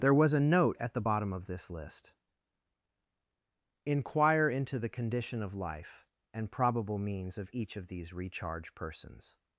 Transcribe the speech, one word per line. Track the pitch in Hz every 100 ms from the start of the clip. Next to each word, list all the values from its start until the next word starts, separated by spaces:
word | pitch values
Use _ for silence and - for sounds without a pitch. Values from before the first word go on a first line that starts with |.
There | 139 139
was | 156
a | 143
note | 147 180 135 -
at | 120
the | 120
bottom | 110 107 101
of | 95 92
this | 90 -
list: | 85 76 - - _ _ _ _ _ _ _ _ _ _ _ _ _ _ _ _ _
"Inquire | 147 143 - 156 151 156 151
into | 131 131 127
the | 110
condition | - 117 120 117 117
of | 101 98
life | 87 78 - - _ _ _
and | 113 107
probable | - 123 117 104 104
means | 101 98 92 98
of | 95
each | 123 110 101
of | 90
these | 90 82
recharge | 90 92 - 87 82 80
persons." | - 82 - - 58 - _ _